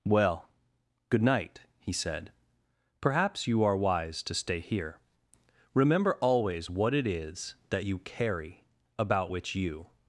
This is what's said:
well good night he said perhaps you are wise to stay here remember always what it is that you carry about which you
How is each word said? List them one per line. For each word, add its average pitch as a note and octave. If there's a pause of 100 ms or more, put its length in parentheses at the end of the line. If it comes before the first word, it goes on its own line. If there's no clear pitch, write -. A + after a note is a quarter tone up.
well G2+ (600)
good A2+
night A#2 (180)
he -
said E2 (680)
perhaps E3
you A2+
are G2+
wise F2
to -
stay F2
here E2 (760)
remember E3
always G#2
what G2+
it C#3
is E2 (140)
that G2
you G2
carry F2+ (340)
about G2
which F2+
you E2 (220)